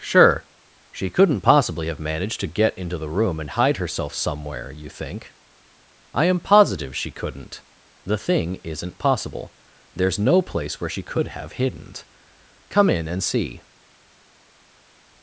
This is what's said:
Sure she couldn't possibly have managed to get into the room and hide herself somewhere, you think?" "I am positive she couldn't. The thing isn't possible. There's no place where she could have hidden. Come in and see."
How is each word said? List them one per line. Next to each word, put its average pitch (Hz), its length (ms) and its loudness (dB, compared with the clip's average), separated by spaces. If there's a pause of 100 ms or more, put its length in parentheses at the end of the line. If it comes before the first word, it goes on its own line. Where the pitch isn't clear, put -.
Sure 127 460 6 (440)
she 95 180 -4
couldn't 160 320 4
possibly 101 460 4
have 80 120 -4
managed 80 420 -4
to 98 60 -2
get 104 300 0
into 90 200 -4
the 76 120 -6
room 87 300 0
and 73 120 -8
hide 131 260 2
herself 80 360 -4
somewhere, 73 580 -6
you 76 180 -12
think?" - 440 -10 (800)
"I 147 120 0
am 180 160 0
positive 101 540 4
she - 160 -6
couldn't. 69 500 -8 (420)
The 101 140 0
thing 95 460 0
isn't 82 340 -6
possible. - 560 -2 (420)
There's 92 240 2
no 139 220 6
place 76 400 -6
where 82 80 -4
she - 120 -6
could 139 280 -4
have - 240 -12
hidden. 110 400 -4 (760)
Come 202 220 4
in 82 180 0
and 90 160 -2
see." 76 380 -4 (1600)